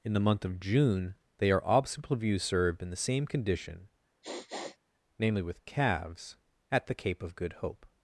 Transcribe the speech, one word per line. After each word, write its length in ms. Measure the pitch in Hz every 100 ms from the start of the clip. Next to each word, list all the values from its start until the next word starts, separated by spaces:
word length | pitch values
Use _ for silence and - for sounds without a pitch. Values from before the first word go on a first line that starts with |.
In 100 | -
the 60 | 104
month 260 | 104 104
of 140 | 95 92
June 560 | 95 123 143 95 90 95 _ _
they 140 | 101
are 120 | -
obstacle 500 | - 120 139 - -
view 240 | 123 110 98
served 420 | - 92 90 85
in 80 | 90
the 60 |
same 300 | 90 - 131 143
condition, 640 | 151 98 87 - 85 95 _ _ _ - - - - - - _ _ _ -
namely 240 | 110 104
with 220 | 85 - -
calves, 720 | - 135 85 - 85 - - _ _ _
at 160 | 131 -
the 80 |
Cape 280 | - 98 90
of 140 | 90 -
Good 180 | 87
Hope. 320 | - 87 - - _